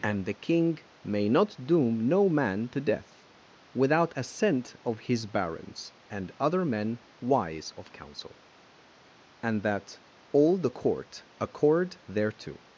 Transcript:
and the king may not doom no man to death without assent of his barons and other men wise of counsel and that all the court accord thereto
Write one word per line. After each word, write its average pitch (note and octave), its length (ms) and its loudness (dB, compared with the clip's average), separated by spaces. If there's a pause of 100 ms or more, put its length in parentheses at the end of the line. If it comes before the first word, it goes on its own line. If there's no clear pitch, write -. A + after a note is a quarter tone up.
and G#2 220 -2
the G2 80 -4
king E3 460 0 (240)
may G#2 260 0
not D3 360 2
doom A#2+ 420 2
no F#3+ 220 4
man A#2+ 400 0
to C#3 120 -4
death - 460 -4 (460)
without D3+ 440 2
assent C3+ 680 0
of A2+ 180 -4
his A2+ 260 -2
barons F#2 640 -6 (160)
and G2 300 -6
other F3 260 0
men A2+ 340 -2 (220)
wise F#2+ 560 0
of - 160 -16
counsel - 440 -16 (1040)
and A2 200 0
that G#2 360 -2 (340)
all D#3 240 6
the D3 140 0
court - 540 -4 (140)
accord D#3+ 580 2 (100)
thereto G#2 540 -4 (160)